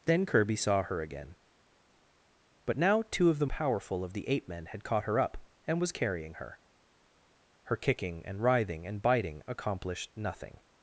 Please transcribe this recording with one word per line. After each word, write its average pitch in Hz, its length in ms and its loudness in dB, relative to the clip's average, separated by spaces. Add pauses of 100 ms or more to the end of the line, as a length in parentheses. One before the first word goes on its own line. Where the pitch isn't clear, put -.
Then 175 200 4
Kirby 107 300 4
saw 101 280 4
her 92 180 -2
again. 71 340 -8 (1300)
But - 120 0
now 202 260 4
two - 260 4
of 151 100 4
the 147 100 2
powerful 101 560 0
of 90 80 -8
the 101 160 -4
ape 139 180 0
men 85 200 -8
had - 180 -12
caught 107 200 0
her 110 140 2
up - 260 -2 (200)
and 165 160 0
was 175 100 0
carrying 82 440 -2
her. - 260 -14 (1000)
Her - 140 -2
kicking 87 480 -2
and 98 160 -8
writhing 104 460 2
and 104 160 -6
biting 98 440 0
accomplished 92 680 -4
nothing. - 460 -8 (220)